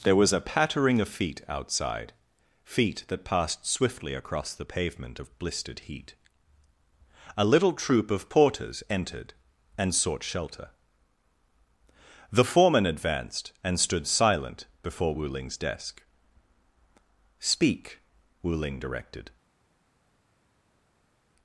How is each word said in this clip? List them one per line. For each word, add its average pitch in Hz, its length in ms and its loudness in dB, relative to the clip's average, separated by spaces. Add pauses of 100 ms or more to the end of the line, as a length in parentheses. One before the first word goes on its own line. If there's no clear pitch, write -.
There 98 120 6
was 98 180 6
a 90 80 2
pattering 139 580 2
of 101 80 2
feet - 400 -6
outside; 64 640 -6 (500)
feet - 460 0
that 92 160 -6
passed - 420 -2
swiftly 82 480 -2
across 73 400 -8
the - 100 -10
pavement 76 560 -6
of - 200 -16
blistered - 400 -8
heat. - 340 -16 (1200)
A 104 80 2
little 170 300 6
troop 110 360 2
of 98 200 -4
porters 127 600 2
entered 90 440 -4 (440)
and 95 160 0
sought - 300 -2
shelter. - 460 -8 (1600)
The 120 140 6
foreman 165 400 6
advanced 76 640 -4 (100)
and 90 180 0
stood 82 280 0
silent 87 600 2 (160)
before 80 320 -2
Wu 76 140 -4
Ling's 65 300 -8
desk. - 480 -8 (1400)
"Speak," - 600 0 (420)
Wu 85 140 0
Ling 71 240 -4
directed. 62 520 -10 (2250)